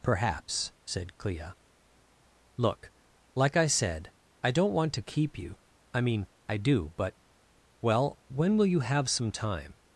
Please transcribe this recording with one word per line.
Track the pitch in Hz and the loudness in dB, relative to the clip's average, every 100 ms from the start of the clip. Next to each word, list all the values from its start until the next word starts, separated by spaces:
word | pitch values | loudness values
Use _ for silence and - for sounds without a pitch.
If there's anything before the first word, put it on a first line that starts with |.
"Perhaps," | - 98 113 - - - - _ | 2 2 0 -4 -6 -6 -6 _
said | - 95 87 - | -8 -8 -8 -6
Clea. | 104 85 78 - _ _ _ _ _ _ _ _ _ - | -6 -6 -10 -16 _ _ _ _ _ _ _ _ _ 0
"Look, | 113 - - _ _ _ _ | 0 0 -14 _ _ _ _
like | - 139 170 | 0 2 4
I | 160 | 2
said, | - 101 80 - _ _ _ | 2 0 -4 -10 _ _ _
I | 123 | 0
don't | 131 202 | 2 2
want | 180 156 | 2 -2
to | 120 | -4
keep | - - 151 - | -4 -2 -2 -4
you | - 98 _ _ _ | -14 -14 _ _ _
I | 123 | -2
mean | 123 110 95 _ - | 0 0 -4 _ -6
I | 107 | -2
do, | 110 127 78 - | 2 2 0 -4
but. | 95 - _ _ _ _ _ _ | -6 -6 _ _ _ _ _ _
Well, | 117 113 143 - _ | 2 2 2 -4 _
when | 131 175 214 | 0 2 4
will | 196 | 4
you | 180 | 2
have | 120 143 131 | 2 0 0
some | - 117 | -2 -2
time?" | - 110 85 76 - _ | -2 -4 -4 -8 -20 _